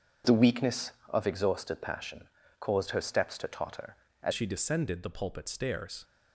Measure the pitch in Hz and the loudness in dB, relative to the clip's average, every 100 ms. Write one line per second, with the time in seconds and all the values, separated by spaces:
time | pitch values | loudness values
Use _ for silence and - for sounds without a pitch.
0 | _ _ - 113 120 120 131 - - - | _ _ 6 8 8 6 0 -2 -8 -12
1 | - 104 101 92 98 90 - 82 - 78 | -2 0 0 2 2 2 -4 -6 -4 -6
2 | - - - _ _ _ - 98 95 101 | -8 -14 -20 _ _ _ 0 0 2 -2
3 | - - 95 - - - 71 - - - | 0 0 0 -4 -8 -6 -8 -8 -14 -20
4 | _ _ - - 107 95 - 160 135 87 | _ _ -4 -2 -2 -4 -2 -2 -2 -4
5 | - - 98 - - - 135 98 92 - | -8 -6 -6 -6 -10 -6 -4 -4 -8 -14
6 | - _ _ | -16 _ _